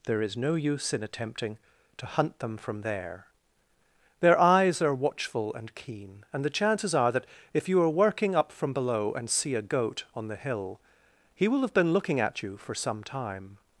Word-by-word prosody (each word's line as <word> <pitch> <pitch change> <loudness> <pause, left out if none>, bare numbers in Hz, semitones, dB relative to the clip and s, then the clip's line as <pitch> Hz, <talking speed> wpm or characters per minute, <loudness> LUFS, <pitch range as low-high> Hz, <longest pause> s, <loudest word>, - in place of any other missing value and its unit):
There 110 -2 0
is 110 -2 -3
no 140 +7 0
use 145 -3 -1
in - - -2
attempting 110 0 -7 0.4
to - - -10
hunt 155 0 -1
them 115 -3 -6
from 105 0 -8
there. 100 -6 -6 0.9
Their 170 0 +7
eyes 180 0 +7
are 150 -3 +3
watchful 130 -5 -2
and 110 -1 -13
keen, 100 -4 -14
and 140 -1 -3
the 150 - +1
chances 205 +2 +1
are 120 -4 +4
that 130 +1 -2 0.3
if 150 +4 -1
you 185 -1 +5
are 165 - +4
working 200 +3 +3
up 155 - +2
from 150 -4 -4
below 125 -6 -1
and 115 - -7
see 145 +3 +2
a 110 - 0
goat 110 +2 -2
on 110 -1 -7
the 110 - -7
hill, 100 -5 -6 0.6
he 190 - +2
will 270 +5 +2
have 255 - -1
been 175 -4 +4
looking 180 -8 +1
at - - -1
you 100 -2 -9
for 100 - -10
some 110 -1 -4
time. 100 -6 -9
130 Hz, 200 wpm, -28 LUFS, 110-165 Hz, 0.9 s, Their